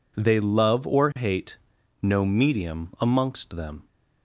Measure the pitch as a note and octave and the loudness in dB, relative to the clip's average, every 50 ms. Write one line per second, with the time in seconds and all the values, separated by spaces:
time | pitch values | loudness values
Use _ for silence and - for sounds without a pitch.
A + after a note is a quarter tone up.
0 | _ _ _ A2+ G#2+ A2+ A2 G#2+ G#2 G#2 G#2 A2 A2 G#2+ A2+ C3 C#3+ - - C#3 | _ _ _ 0 2 2 2 4 2 2 2 4 4 4 2 0 0 0 2 2
1 | C#3+ D3 C#3 B2+ B2 G#2 F#2+ F#2 - - - _ _ _ _ _ _ _ _ _ | 2 2 0 -2 -2 -2 -2 -2 -4 -10 -20 _ _ _ _ _ _ _ _ _
2 | - G2 G2+ G2 G2 G2 G2 A2 C3+ D3 C#3+ G#2+ F2 E2 D#2+ E2 E2 E2+ - _ | -2 0 2 2 2 0 2 2 2 2 0 -2 -4 -6 -6 -8 -10 -12 -6 _
3 | A#2 A#2+ B2 C3 C3 C3+ C3 - - _ E2+ E2 D#2 D2+ D2+ D2+ - _ _ _ | 0 0 2 0 0 -2 -4 -8 -10 _ -10 -10 -10 -10 -12 -14 -18 _ _ _
4 | _ _ _ _ | _ _ _ _